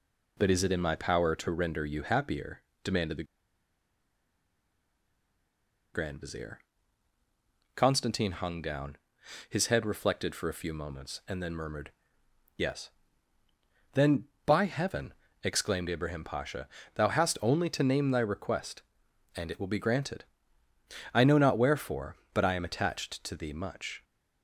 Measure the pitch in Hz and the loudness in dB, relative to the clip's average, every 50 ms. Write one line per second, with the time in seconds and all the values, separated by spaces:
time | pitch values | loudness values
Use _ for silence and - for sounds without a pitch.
0 | _ _ _ _ _ _ _ - 98 95 92 90 95 90 92 87 90 82 80 - | _ _ _ _ _ _ _ 0 2 4 4 4 4 2 2 2 2 0 0 0
1 | - - 87 87 87 82 80 - - 95 85 85 87 85 78 78 76 73 73 76 | 0 2 4 4 4 2 0 0 -2 -4 -2 0 -2 -2 -2 -4 -4 -2 -4 -6
2 | 71 - 110 135 143 - 80 69 - - - - _ _ _ _ _ - 95 90 | -2 0 0 0 0 -2 -6 -6 -6 -10 -14 -16 _ _ _ _ _ 0 0 0
3 | 85 78 78 73 80 _ _ _ _ _ _ _ _ _ _ _ _ _ _ _ | 0 -2 -4 -8 -8 _ _ _ _ _ _ _ _ _ _ _ _ _ _ _
4 | _ _ _ _ _ _ _ _ _ _ _ _ _ _ _ _ _ _ _ _ | _ _ _ _ _ _ _ _ _ _ _ _ _ _ _ _ _ _ _ _
5 | _ _ _ _ _ _ _ _ _ _ _ _ _ _ _ _ _ _ _ 90 | _ _ _ _ _ _ _ _ _ _ _ _ _ _ _ _ _ _ _ -4
6 | 80 76 73 73 - 65 - 58 58 52 - - _ _ _ _ _ _ _ _ | -4 -4 -8 -10 -12 -12 -10 -12 -12 -12 -14 -18 _ _ _ _ _ _ _ _
7 | _ _ _ _ _ _ _ _ _ _ _ _ _ _ _ - 123 135 135 - | _ _ _ _ _ _ _ _ _ _ _ _ _ _ _ 4 4 4 4 4
8 | - 120 - - 113 98 87 - 90 87 85 85 78 71 73 69 69 71 71 _ | 0 -2 0 0 -2 -2 -2 -4 -4 -4 -4 -6 -6 -6 -6 -6 -8 -10 -12 _
9 | _ _ _ _ _ - - - - _ - 104 - - 117 117 107 107 98 - | _ _ _ _ _ -18 -18 -18 -16 _ -2 -2 2 2 2 2 2 0 -4 0
10 | - 101 90 - - 85 76 - - 80 76 - - 80 78 76 76 76 69 67 | 0 0 0 0 -4 -4 -4 -4 -6 -6 -6 -4 -6 -6 -6 -6 -8 -8 -10 -12
11 | 67 - - - _ - 98 92 90 85 85 82 80 78 76 73 73 - _ _ | -12 -12 -14 -14 _ -8 -6 -6 -4 -6 -6 -6 -6 -8 -8 -10 -10 -12 _ _
12 | _ _ _ _ _ _ _ _ _ _ _ - 90 69 - - - - _ _ | _ _ _ _ _ _ _ _ _ _ _ -4 -4 -4 -4 -8 -16 -16 _ _
13 | _ _ _ _ _ _ _ _ _ _ _ _ _ _ _ _ _ _ - 135 | _ _ _ _ _ _ _ _ _ _ _ _ _ _ _ _ _ _ 2 4
14 | 143 147 147 - - _ _ _ _ - 147 170 208 175 - - 170 - - 71 | 6 6 6 4 2 _ _ _ _ 4 4 4 4 0 0 -2 -2 -2 -2 -6
15 | 71 78 - _ _ _ _ _ - 98 - - - - 98 90 90 82 87 78 | -8 -10 -14 _ _ _ _ _ -4 -2 -2 0 0 0 0 0 0 -2 -2 -2
16 | 85 82 85 80 76 - - 71 71 - - 65 65 - - - - - _ - | -2 -4 -4 -6 -8 -6 -6 -6 -6 -6 -8 -10 -10 -12 -16 -20 -20 -12 _ 2
17 | 107 104 - 151 165 160 - - - 113 139 165 175 170 - - 143 131 131 143 | 2 4 4 2 2 2 0 0 2 2 4 4 2 -2 0 2 2 4 4 4
18 | 143 135 127 123 117 101 101 - - - 113 - - - - - _ _ _ _ | 2 2 2 2 2 0 -2 -4 -2 -2 -2 -2 -2 -8 -16 -16 _ _ _ _
19 | _ _ _ _ _ _ _ 92 85 82 85 - 98 95 107 98 - 117 117 139 | _ _ _ _ _ _ _ -8 -6 -6 -4 -6 -4 -2 -2 0 2 2 0 2
20 | 139 - - - - _ _ _ _ _ _ _ _ _ _ _ _ _ - - | 0 -4 -10 -12 -14 _ _ _ _ _ _ _ _ _ _ _ _ _ -16 -16
21 | - - - 113 127 139 147 147 143 135 - 107 120 139 151 143 - - 73 67 | -14 0 4 6 8 8 8 8 8 6 6 6 4 4 4 0 -2 -6 -6 -6
22 | 69 - - _ _ _ _ 107 95 92 92 90 87 85 - - 101 90 - - | -6 -8 -12 _ _ _ _ 2 2 4 2 0 -2 -4 -2 0 0 -2 0 -4
23 | - - - - _ - - - 82 76 71 78 95 90 - - - - - - | -8 -8 -10 -12 _ -10 -8 -8 -8 -8 -6 -6 -8 -8 -8 -10 -10 -10 -10 -12
24 | _ _ _ _ _ _ _ _ | _ _ _ _ _ _ _ _